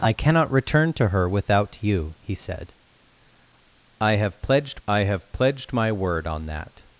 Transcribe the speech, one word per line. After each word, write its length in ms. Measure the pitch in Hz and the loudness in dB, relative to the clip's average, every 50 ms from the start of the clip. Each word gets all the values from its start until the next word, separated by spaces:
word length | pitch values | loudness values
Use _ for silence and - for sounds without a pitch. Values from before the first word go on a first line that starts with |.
| - | 2
I 100 | 113 107 | 2 2
cannot 360 | - - 151 160 165 156 113 | 4 2 4 4 4 2 4
return 440 | 131 135 - - - 151 156 165 156 | 2 0 2 4 2 2 2 2 2
to 160 | - 127 98 | 0 0 2
her 200 | 95 98 90 90 | 2 2 0 2
without 480 | 98 101 - - 101 101 104 - - - | 0 -2 0 2 2 2 2 0 -6 -4
you," 360 | 104 104 104 90 78 80 78 _ | -2 0 0 0 -2 -4 -10 _
he 120 | - - 95 | -10 -8 -8
said." 400 | - - - 87 - - - _ _ _ _ _ _ _ _ _ _ _ _ _ _ _ _ _ _ _ _ _ _ _ _ _ _ | -8 -6 -8 -10 -10 -12 -16 _ _ _ _ _ _ _ _ _ _ _ _ _ _ _ _ _ _ _ _ _ _ _ _ _ _
I 140 | 110 107 110 | 0 2 2
have 260 | 101 104 98 - _ | 2 0 -2 -4 _
pledged 400 | - - 135 143 143 135 - - _ - | -2 0 0 0 0 -4 -12 -10 _ -2
I 140 | 104 104 101 | 0 0 2
have 280 | 98 101 90 - _ | 0 -2 -4 -6 _
pledged 420 | - - 127 135 139 135 - - | -4 0 0 0 0 -2 -10 -6
my 220 | 127 120 110 110 110 | -2 -2 0 0 -2
word 340 | 98 95 90 85 82 78 | -2 -2 -2 -2 -2 -4
on 200 | 82 80 78 80 | -4 -6 -6 -6
that. 360 | 78 78 76 - - _ - - - _ | -8 -8 -8 -10 -12 _ -20 -20 -20 _